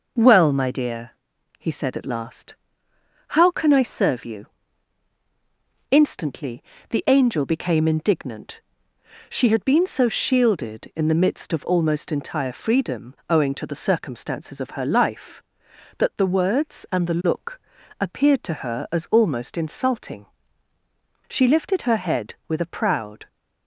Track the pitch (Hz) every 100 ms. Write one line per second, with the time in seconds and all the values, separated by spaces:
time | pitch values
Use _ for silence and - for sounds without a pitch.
0 | _ - 233 202 156 139 131 123 123 117
1 | 117 _ _ _ _ _ - - 135 -
2 | 135 120 113 - - - _ _ _ _
3 | _ _ _ - 359 - 311 277 247 -
4 | 180 123 120 107 107 _ _ _ _ _
5 | _ _ _ _ _ _ _ _ _ 302
6 | 294 - 151 - 139 120 _ - _ 226
7 | - 277 247 160 139 165 - 160 160 156
8 | - 180 131 107 98 - _ _ _ _
9 | _ - - - 233 220 - 302 359 -
10 | 240 - - 254 240 185 113 110 - -
11 | 156 160 180 - - 156 - 180 156 151
12 | - 143 - 160 131 - - 254 240 117
13 | 113 - - 165 143 135 147 - - 170
14 | - 120 - 127 - 143 131 - 131 214
15 | 165 110 - - _ _ _ - - _
16 | 208 - 190 185 185 247 311 - - 180
17 | 170 170 170 - - - _ _ - -
18 | 190 - 285 277 - 156 127 117 - 165
19 | - 226 202 123 123 - 160 - 262 233
20 | - 107 104 _ _ _ _ _ _ _
21 | _ _ _ - 254 311 - 381 - 220
22 | 180 131 107 - _ 156 175 - 208 147
23 | 104 107 - _ _ _